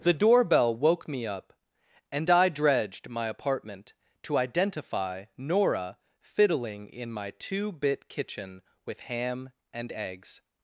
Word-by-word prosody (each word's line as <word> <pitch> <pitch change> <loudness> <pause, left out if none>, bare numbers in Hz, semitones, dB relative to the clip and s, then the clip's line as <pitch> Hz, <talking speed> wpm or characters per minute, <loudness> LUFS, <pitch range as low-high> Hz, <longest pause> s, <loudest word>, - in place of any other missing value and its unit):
The 175 - +5
doorbell 200 - +6
woke 155 +8 +2
me 130 -6 -4
up 100 -2 -7 0.6
and 155 +5 -2
I 180 +1 +8
dredged 145 - +1
my 115 -1 -3
apartment 110 -5 -5 0.3
to - - 0
identify 125 - -1
Nora 135 - 0 0.2
fiddling 120 - +1
in 120 -1 -9
my 100 -3 -6
two 200 +1 -3
bit 140 -3 -1
kitchen 95 -9 -7 0.2
with - - -8
ham 125 +2 -4 0.2
and 120 0 -6
eggs. 95 -3 -7
125 Hz, 130 wpm, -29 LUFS, 105-165 Hz, 0.6 s, I